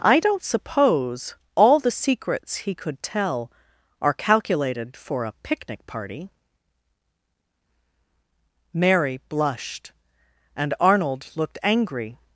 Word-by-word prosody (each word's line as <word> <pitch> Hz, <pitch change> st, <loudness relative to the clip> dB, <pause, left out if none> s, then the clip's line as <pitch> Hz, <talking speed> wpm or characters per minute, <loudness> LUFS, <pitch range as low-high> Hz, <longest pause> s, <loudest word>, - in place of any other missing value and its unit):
I 260 Hz, +7 st, +7 dB
don't 405 Hz, +1 st, +1 dB
suppose 140 Hz, -, +1 dB, 0.2 s
all 240 Hz, -, +8 dB
the 250 Hz, -4 st, +1 dB
secrets 265 Hz, +2 st, -2 dB
he 200 Hz, -2 st, -5 dB
could 155 Hz, -6 st, -9 dB
tell 170 Hz, -, -3 dB, 0.5 s
are 145 Hz, -1 st, +2 dB
calculated 140 Hz, -, +1 dB
for 125 Hz, -5 st, -5 dB
a 110 Hz, -, -8 dB
picnic 125 Hz, -, -6 dB
party." 115 Hz, -, -10 dB, 2.4 s
Mary 170 Hz, -7 st, +3 dB
blushed, 150 Hz, -5 st, -3 dB, 0.6 s
and 145 Hz, 0 st, -2 dB
Arnold 175 Hz, -8 st, +3 dB
looked 160 Hz, -1 st, -4 dB
angry. 140 Hz, -, 0 dB
155 Hz, 100 wpm, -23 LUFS, 130-210 Hz, 2.4 s, all